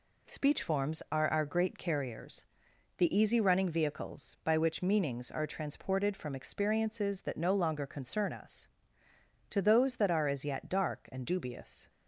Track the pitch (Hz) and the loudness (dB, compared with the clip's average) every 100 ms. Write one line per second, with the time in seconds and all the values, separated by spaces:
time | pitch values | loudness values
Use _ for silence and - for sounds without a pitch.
0 | _ _ - - 277 285 - 147 139 160 | _ _ -10 0 2 2 0 0 0 -2
1 | - 156 156 156 147 170 180 - - 147 | -2 0 2 2 0 2 0 -2 -2 0
2 | 131 117 117 - - _ _ _ _ - | -2 -6 -6 -8 -8 _ _ _ _ 0
3 | 175 196 214 233 196 180 190 160 151 - | 2 4 4 4 4 2 2 2 0 -2
4 | 92 131 - - - 160 160 - 180 208 | -8 -8 -14 -6 0 2 2 2 2 2
5 | 160 120 127 - 151 - 151 - - 190 | 0 -2 -4 -4 -4 -4 -6 -6 -2 0
6 | 202 196 151 135 - - 208 220 220 - | 0 -2 -6 -6 -6 -2 0 2 0 0
7 | 202 196 - - 170 196 165 151 139 143 | -2 -2 -4 -2 0 2 2 0 -4 -4
8 | 127 214 196 113 - - - _ _ _ | -4 -2 -2 -4 -10 -14 -16 _ _ _
9 | _ - _ _ _ 202 185 226 262 - | _ -20 _ _ _ 0 4 6 4 2
10 | 196 165 147 139 147 135 - 190 156 110 | 2 2 2 0 -2 -4 -2 0 0 -2
11 | - 131 123 180 127 117 - - - _ | -8 -8 -2 -2 -2 -8 -8 -8 -10 _